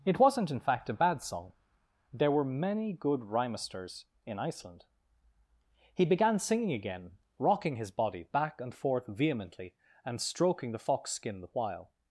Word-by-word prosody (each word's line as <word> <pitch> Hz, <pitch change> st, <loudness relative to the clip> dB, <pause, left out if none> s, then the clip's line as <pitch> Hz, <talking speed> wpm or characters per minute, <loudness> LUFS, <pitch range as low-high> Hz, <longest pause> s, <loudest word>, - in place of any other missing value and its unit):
It 190 Hz, -, +3 dB
wasn't, 250 Hz, -, +6 dB
in 130 Hz, -, -2 dB
fact, -, -, 0 dB
a 120 Hz, -, -2 dB
bad 170 Hz, 0 st, +3 dB
song. 90 Hz, +1 st, -8 dB, 0.6 s
There 145 Hz, -1 st, +3 dB
were 145 Hz, 0 st, +3 dB
many 195 Hz, +11 st, -1 dB
good 145 Hz, -7 st, -1 dB
rhymesters 105 Hz, -4 st, -4 dB, 0.2 s
in -, -, -8 dB
Iceland. 85 Hz, -1 st, -7 dB, 1.1 s
He 185 Hz, -, +4 dB
began 210 Hz, +3 st, +5 dB
singing 225 Hz, 0 st, +1 dB
again, 95 Hz, -7 st, -6 dB, 0.3 s
rocking 195 Hz, -8 st, +2 dB
his 110 Hz, -4 st, -7 dB
body 100 Hz, -5 st, -2 dB
back 155 Hz, +2 st, 0 dB
and 125 Hz, -1 st, -8 dB
forth 130 Hz, -3 st, -1 dB
vehemently, 100 Hz, -, -3 dB, 0.3 s
and 120 Hz, -, -6 dB
stroking 170 Hz, -8 st, +1 dB
the 115 Hz, -, -6 dB
fox 135 Hz, +3 st, -1 dB
skin 105 Hz, -6 st, -5 dB
the 90 Hz, -, -15 dB
while. -, -, -4 dB
130 Hz, 160 wpm, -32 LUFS, 105-175 Hz, 1.1 s, wasn't